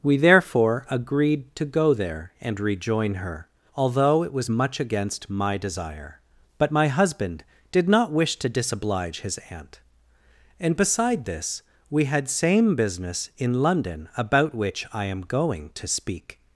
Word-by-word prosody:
We 140 -1 +4
therefore 140 -8 +6
agreed 140 +2 0
to 155 - -3
go 155 +1 +3
there 85 - -6
and 110 -4 -5
rejoin 105 +1 -1
her, 85 -3 -9 0.3
although 140 +4 +3
it - - -7
was 130 -3 -3
much 130 +5 0
against 105 -6 -4
my 100 0 -2
desire; 80 -6 -9 0.4
but 150 0 +1
my 155 0 +3
husband 120 - 0 0.3
did 180 0 +3
not 220 -2 +5
wish 160 0 +2
to 130 - -2
disoblige 105 -8 -3
his - - -5
aunt - - -16 0.8
and 165 0 0
beside 230 +5 +2
this, - - -5 0.3
we 150 0 +2
had 140 -1 -1
same 190 +9 +4
business 90 - -3
in 125 -1 -1
London 130 - 0
about 140 +5 +2
which 105 -4 -4
I 105 -2 -4
am 95 -1 -5
going 75 -4 -3
to - - -10
speak. - - -4
125 Hz, 150 wpm, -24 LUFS, 100-150 Hz, 0.8 s, therefore